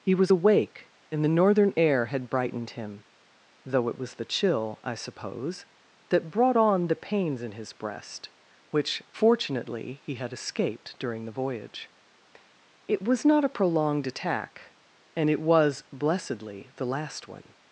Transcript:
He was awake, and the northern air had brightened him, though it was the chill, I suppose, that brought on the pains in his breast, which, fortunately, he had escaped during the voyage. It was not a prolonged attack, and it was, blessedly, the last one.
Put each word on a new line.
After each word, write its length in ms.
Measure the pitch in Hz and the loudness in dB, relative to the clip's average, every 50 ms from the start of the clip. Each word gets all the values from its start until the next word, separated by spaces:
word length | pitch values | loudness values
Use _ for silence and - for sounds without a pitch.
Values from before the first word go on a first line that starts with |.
| _ | _
He 120 | 190 190 | 2 4
was 160 | 175 190 175 | 4 6 4
awake, 600 | 190 175 165 208 208 160 110 - _ - - _ _ _ _ _ | 4 6 6 6 6 6 2 0 _ -20 -20 _ _ _ _ _
and 120 | 156 151 151 | -2 0 2
the 140 | 151 165 | 2 4
northern 360 | 170 180 202 208 208 208 202 - | 6 6 6 6 6 4 4 4
air 300 | - 170 156 139 123 117 | 2 2 4 4 2 0
had 240 | 107 143 131 127 117 | 0 -2 -4 -4 -2
brightened 420 | - 127 127 123 - 120 120 113 | -2 -2 -2 -2 -4 -6 -8 -8
him, 320 | - 123 110 104 104 107 _ _ _ _ _ _ _ _ _ _ _ _ _ | -8 -10 -10 -10 -10 -14 _ _ _ _ _ _ _ _ _ _ _ _ _
though 240 | 135 127 131 117 120 | 0 0 0 0 0
it 80 | - | -4
was 180 | - 131 120 - | -4 -8 -10 -8
the 100 | - 113 | -10 -8
chill, 540 | - - - - 190 156 113 110 110 107 - | -6 -2 0 0 2 2 0 -2 -4 -8 -8
I 140 | - 127 117 | -8 -8 -8
suppose, 720 | - - 123 - - - 98 104 107 123 160 185 - - _ _ _ _ _ _ _ _ _ | -8 -10 -14 -14 -12 -12 -10 -8 -8 -8 -8 -8 -10 -16 _ _ _ _ _ _ _ _ _
that 200 | - 175 156 160 | 0 0 0 0
brought 280 | 151 208 247 262 247 | 0 2 2 4 4
on 320 | 233 220 214 196 180 175 160 | 4 4 4 4 2 2 0
the 80 | 160 | -2
pains 460 | - - - 208 202 185 160 139 117 | -2 -2 -4 -2 -2 0 -2 -2 -4
in 100 | 120 113 | -6 -10
his 200 | 101 113 110 - | -10 -10 -12 -14
breast, 580 | - _ 107 107 101 - - - - - - - _ _ _ _ _ _ _ _ | -12 _ -8 -8 -8 -8 -14 -16 -16 -16 -18 -18 _ _ _ _ _ _ _ _
which, 320 | - 151 143 - - - - _ | -2 -2 0 0 -6 -8 -10 _
fortunately, 880 | - - 220 226 233 226 - - 139 123 - - 120 113 - - 131 - _ | -2 2 4 4 4 4 0 -4 -4 -4 -4 -6 -8 -8 -8 -10 -12 -12 _
he 120 | - 135 | -10 -8
had 160 | 113 131 120 | -6 -6 -8
escaped 640 | 127 - - - - - 190 131 107 - _ - - _ | -8 -10 -12 -8 -4 -2 -2 -2 -2 -6 _ -20 -12 _
during 260 | - 123 113 113 113 | -6 -6 -6 -6 -8
the 60 | 113 | -8
voyage. 580 | 107 131 131 135 127 107 104 - - - - - _ _ _ _ _ _ _ _ _ - _ _ _ _ _ _ _ _ _ | -6 -4 -4 -4 -4 -6 -10 -12 -14 -16 -18 -18 _ _ _ _ _ _ _ _ _ -20 _ _ _ _ _ _ _ _ _
It 180 | - 214 - 185 | -4 -4 -2 0
was 220 | 220 254 233 - | 0 0 4 4
not 180 | 294 302 302 285 | 4 4 4 2
a 60 | 269 | 0
prolonged 560 | - - 202 180 165 160 151 151 147 147 135 | 0 0 0 2 2 2 2 2 0 0 -2
attack, 680 | 135 - - - 180 143 110 101 - _ - - - _ _ _ _ _ _ _ _ _ | -4 -6 -6 -4 -4 -4 -4 -6 -10 _ -20 -20 -20 _ _ _ _ _ _ _ _ _
and 140 | 170 156 151 | 0 0 2
it 100 | 151 139 | 0 0
was, 440 | 156 160 165 160 151 147 135 - - _ | 2 4 6 6 6 4 0 -4 -14 _
blessedly, 800 | - 127 143 151 175 190 - - 123 101 110 107 101 98 - - _ | -8 -2 0 0 0 -2 -4 -6 -8 -8 -8 -12 -12 -12 -14 -16 _
the 100 | - 135 | -6 -4
last 400 | 123 131 147 156 139 - - - | -4 -4 -4 -6 -8 -12 -16 -16
one. 280 | - 104 98 - - _ _ _ _ | -16 -18 -18 -18 -20 _ _ _ _